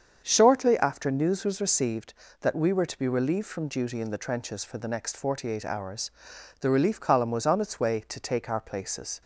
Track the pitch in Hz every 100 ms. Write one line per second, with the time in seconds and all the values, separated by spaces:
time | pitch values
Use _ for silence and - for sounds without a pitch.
0 | _ _ - - 226 262 247 226 139 -
1 | 143 135 160 190 202 190 202 - 127 113
2 | - - - - 131 151 165 190 170 -
3 | 131 127 131 190 214 - 151 131 123 117
4 | 110 104 - 120 - 104 - 110 113 113
5 | - - 135 135 120 110 - 104 95 101
6 | - _ - - - _ 135 131 175 220
7 | - 131 117 117 151 190 208 - 113 113
8 | - 110 - 120 - 110 - 101 98 -
9 | 120 -